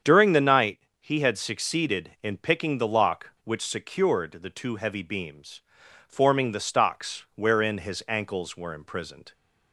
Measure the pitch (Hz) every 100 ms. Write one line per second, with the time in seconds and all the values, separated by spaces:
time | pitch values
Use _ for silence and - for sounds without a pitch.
0 | - 180 214 156 139 135 110 92 _ _
1 | - 151 135 104 - 101 - 165 156 95
2 | 82 _ 110 98 - 165 160 135 113 110
3 | 98 82 - _ - 113 - 107 - -
4 | 190 107 80 87 90 - 127 107 110 98
5 | 85 101 80 73 - - _ _ - -
6 | _ - 139 139 127 104 - 131 101 -
7 | - - - - 107 113 107 104 92 90
8 | - 110 101 95 82 - 87 78 76 92
9 | 76 71 - _ _ _ _